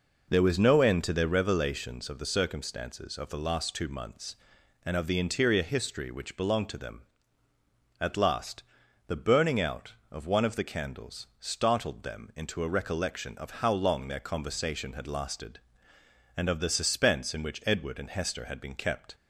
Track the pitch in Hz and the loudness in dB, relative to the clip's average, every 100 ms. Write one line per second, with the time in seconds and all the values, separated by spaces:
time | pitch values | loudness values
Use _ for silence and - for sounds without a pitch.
0 | _ _ _ 90 92 85 113 147 127 90 | _ _ _ 6 6 6 8 8 8 4
1 | 82 82 82 90 95 90 73 67 - 62 | 2 2 4 4 4 2 2 -2 -8 -10
2 | - 69 73 101 90 78 - - 62 - | -10 -8 -2 0 0 -2 -8 -10 -10 -12
3 | - - 73 76 78 82 - - 82 67 | -12 -10 -8 -4 -2 -2 -2 -4 -6 -6
4 | 57 - - - _ - _ _ - 87 | -10 -12 -14 -14 _ -20 _ _ -2 -2
5 | 82 90 90 - 127 104 82 135 - - | 2 2 2 4 4 4 2 -2 -4 -6
6 | 65 64 65 - 95 110 101 - 60 57 | -8 -8 -10 -4 0 0 -2 -8 -10 -12
7 | _ _ _ _ _ _ _ _ _ _ | _ _ _ _ _ _ _ _ _ _
8 | 87 101 98 62 - - _ _ _ _ | -2 2 2 2 -6 -14 _ _ _ _
9 | - 82 69 131 165 120 78 62 - - | -6 -2 4 6 6 2 0 -2 -12 -20
10 | _ 78 78 101 113 110 95 87 69 62 | _ -10 0 2 2 0 -4 -4 -6 -8
11 | 58 - - _ - - 113 117 - 58 | -14 -14 -16 _ -10 0 2 2 0 -6
12 | 64 55 57 - 78 - 82 92 - 82 | -10 -10 -12 -10 -8 -4 0 0 0 -2
13 | 90 - - - 73 - 117 98 92 73 | -2 -4 -12 -10 -12 -2 2 4 2 2
14 | 67 69 - 82 73 - 82 76 - 69 | -2 -8 -4 -4 -4 -4 -4 -4 -6 -8
15 | 73 71 69 - 57 - _ _ _ - | -6 -4 -4 -8 -10 -16 _ _ _ -20
16 | _ _ _ - 90 82 82 - - - | _ _ _ -2 0 2 0 0 -2 4
17 | 123 73 64 78 78 - - 104 69 64 | 4 4 -2 -4 -6 -2 0 0 0 -8
18 | 69 101 85 - 60 65 69 67 - 69 | -8 -4 -4 -6 -8 -8 -8 -4 -4 -4
19 | - - | -8 -20